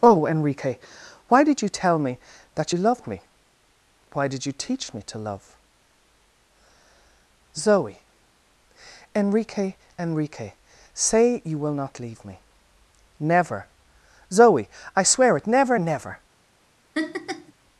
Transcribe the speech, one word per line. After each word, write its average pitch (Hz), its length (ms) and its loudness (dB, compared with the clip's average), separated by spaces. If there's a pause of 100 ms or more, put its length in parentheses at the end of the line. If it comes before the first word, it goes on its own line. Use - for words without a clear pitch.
Oh! 202 220 6
Enrique, 143 520 -2 (500)
why 254 160 6
did 294 180 0
you 208 80 -2
tell 170 300 0
me 127 180 -4 (380)
that - 180 -4
you 175 60 -2
loved 214 280 -2
me? 98 160 -10 (920)
Why 139 140 -2
did 131 180 -8
you 139 60 -6
teach - 420 -10
me 110 100 -12
to - 140 -16
love?" 104 400 -12 (2000)
"Zoe!" 175 460 0 (1120)
"Enrique, 202 600 -2 (220)
Enrique! 156 560 -6 (400)
say 240 500 2
you 156 140 -6
will 147 160 -4
not 139 260 -8
leave 117 240 -14
me!" 95 180 -18 (760)
"Never! 156 480 0 (640)
Zoe! 185 380 6 (260)
I 196 80 2
swear 240 340 4
it; 135 100 -6
never, 247 320 2
never!" 160 440 -4 (1600)